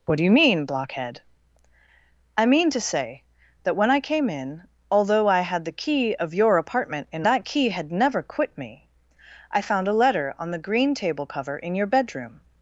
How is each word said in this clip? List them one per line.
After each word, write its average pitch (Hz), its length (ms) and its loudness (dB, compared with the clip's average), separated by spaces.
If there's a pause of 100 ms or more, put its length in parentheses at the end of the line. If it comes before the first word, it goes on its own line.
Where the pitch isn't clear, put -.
"What 156 120 2
do 156 80 0
you 185 80 4
mean, 226 320 4
blockhead?" 135 560 -6 (1160)
"I 226 80 4
mean 302 240 4
to 254 100 -2
say 131 440 -4 (400)
that 175 120 0
when 208 140 2
I 277 100 4
came 285 300 -2
in, 147 360 -8 (240)
although 208 380 4
I 185 140 4
had 175 240 -4
the 165 100 -8
key 262 400 0
of 165 180 -6
your 202 220 4
apartment 160 560 -2
in 160 140 -4
that 247 180 2
key 269 240 0
had 170 240 -6
never 226 300 0
quit - 340 -4
me, 113 320 -14 (600)
I 202 100 0
found 196 280 -2
a 214 100 2
letter 202 400 2
on 170 140 -6
the 165 120 -8
green 254 300 0
table 147 320 -4
cover 139 320 -8
in 175 160 -6
your 202 120 0
bedroom." 151 540 -2 (200)